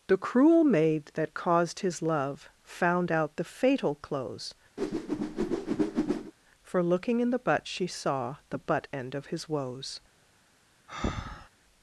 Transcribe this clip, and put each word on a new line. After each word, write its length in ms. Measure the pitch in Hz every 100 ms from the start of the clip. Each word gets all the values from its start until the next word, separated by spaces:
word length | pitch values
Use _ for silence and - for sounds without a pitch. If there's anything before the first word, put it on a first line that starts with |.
| -
The 100 | 190
cruel 460 | - 240 302 330
maid 480 | 311 170 160 156 -
that 220 | - 156
caused 460 | - 185 170 170 -
his 200 | 190 165
love 480 | 160 160 139 143 - _
Found 480 | - - 180 180 175
out 240 | 160 151
the 80 | -
fatal 500 | 175 - 262 277 165
close, 600 | 147 - 143 123 110 - - _ - - - - - - - - - - - 101 - - - - _ _ _
For 220 | - 185
looking 380 | 175 180 - 233
in 100 | 240
the 80 | 247
butt, 300 | 175 147
she 200 | - -
saw 520 | 180 - 170 135 120 143 _
The 100 | -
butt 280 | - 151 -
end 200 | 139 127
of 140 | 139 -
his 220 | 170 -
woes. 500 | 151 131 127 139 - _ _ _ _ _ _ _ _ - - - - - - - _ _ _